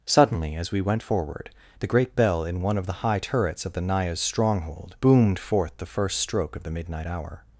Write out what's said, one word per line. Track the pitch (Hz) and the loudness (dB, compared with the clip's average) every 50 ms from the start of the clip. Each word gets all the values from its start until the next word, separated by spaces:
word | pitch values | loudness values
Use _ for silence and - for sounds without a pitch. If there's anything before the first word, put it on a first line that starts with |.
| _ | _
Suddenly, | - - 151 143 117 113 85 80 76 76 | 2 6 6 6 6 4 -4 -4 -4 -4
as | 82 85 - | -6 -6 -2
we | 104 98 | -2 -2
went | 92 101 107 110 | 0 0 -2 -2
forward, | - - 113 95 80 73 - - - - - - - - _ - | -2 -2 -2 -2 -2 -4 -8 -12 -12 -16 -18 -20 -20 -20 _ -8
the | - | -6
great | 98 - 123 127 - - | 2 2 2 2 2 2
bell | - 117 104 87 82 80 | 2 4 4 4 0 -2
in | 82 87 90 | -2 -4 -2
one | 90 101 104 | 0 0 0
of | 101 90 | -2 -4
the | 92 90 - - | -6 -8 -4 -2
high | 113 107 | 0 0
turrets | 95 - - - 127 101 82 80 - - | 0 -2 -2 0 0 0 0 -2 -4 -8
of | 95 - | -6 -4
the | 90 | -2
Naya's | 87 92 95 95 92 87 85 - | -2 0 0 0 0 -2 -2 -4
stronghold | - - - - 113 110 107 92 78 76 76 - - - - - | -4 -2 0 2 2 2 2 0 -2 -6 -10 -12 -14 -16 -8 2
boomed | - 131 135 127 117 101 92 - | 6 6 8 8 8 6 2 0
forth | - - 110 101 85 80 - | -2 0 0 0 0 -2 -6
the | - 90 | -10 -12
first | - - - 101 95 - - | -6 -2 -2 -2 -2 -2 -4
stroke | - - - 104 82 76 - | -6 -2 -2 -2 -2 -2 -8
of | 90 - | -10 -8
the | 82 | -6
midnight | 80 82 82 85 82 78 82 | -6 -6 -6 -6 -8 -8 -6
hour. | 85 87 87 76 82 82 - - - - | -6 -6 -8 -8 -10 -14 -16 -18 -20 -20